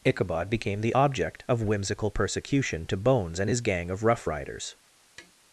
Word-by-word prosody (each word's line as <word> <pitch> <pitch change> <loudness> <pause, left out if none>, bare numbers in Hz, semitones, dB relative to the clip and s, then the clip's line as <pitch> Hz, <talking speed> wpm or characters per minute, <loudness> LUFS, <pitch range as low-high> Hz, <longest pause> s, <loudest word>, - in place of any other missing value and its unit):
Ichabod 85 +3 +1
became 105 -3 -2
the 115 +1 +1
object 135 +2 +2
of 120 -4 +2
whimsical 105 0 -1
persecution 100 - -1
to 105 - -2
Bones 95 -5 +2
and 100 - 0
his 125 - +2
gang 90 -6 -1
of 95 +3 -5
rough 115 +1 +3
riders. 75 -4 -6
105 Hz, 165 wpm, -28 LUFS, 95-115 Hz, -, rough